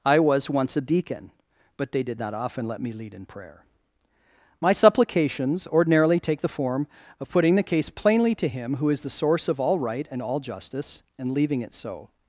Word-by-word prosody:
I 140 +3 +6
was 140 -3 +3
once 135 -1 -1
a - - +2
deacon, 165 +6 -3 0.5
but 140 - -5
they 135 - -1
did 120 -2 -8
not 105 -3 -6
often 125 +2 -6
let 115 -2 -7
me 120 - -6
lead 110 -2 -13
in 95 0 -16
prayer. - - -18 1.0
My 185 +4 +4
supplications 180 - +3
ordinarily 165 +1 +4
take 155 -3 -3
the 170 - 0
form 140 -1 -3 0.3
of 135 - -11
putting 175 0 +4
the 200 - +4
case 160 -6 -1
plainly 230 +2 +3
to 180 -6 -2
Him 130 +1 -5
who 150 +2 0
is 145 -2 0
the 140 - -8
source 155 +4 0
of 165 - 0
all 190 +1 +1
right 125 +2 -4
and 125 -2 -7
all 145 - -3
justice, 135 +1 -8 0.2
and 130 -1 -5
leaving 145 -2 0
it 115 - -12
so. - - -8
145 Hz, 205 wpm, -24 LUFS, 130-165 Hz, 1.0 s, I